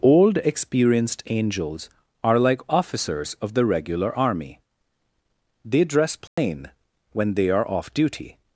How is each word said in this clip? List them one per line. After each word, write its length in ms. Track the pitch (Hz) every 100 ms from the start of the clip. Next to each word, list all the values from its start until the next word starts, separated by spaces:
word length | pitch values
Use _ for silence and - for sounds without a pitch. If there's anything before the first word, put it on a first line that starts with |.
Old 360 | 131 160 202 190
experienced 800 | 151 - - 127 120 117 117 - -
angels 600 | 113 110 98 78 80 - _ _ _
are 160 | 113 117
like 220 | 127 131 -
officers 680 | 160 175 127 - 76 76 -
of 140 | 104
the 120 | 117
regular 520 | 120 87 78 85 101 127
army, 420 | 127 90 69 - _ _ _ _ _ _ _ _ _ _
they 200 | 113 147
dress 320 | 170 143 156
plain, 540 | - - - 120 73 69 _ _ _ _
when 240 | 110 104
they 160 | 98 95
are 160 | 95 113
off 260 | 95 -
duty. 460 | - 156 - 58 - _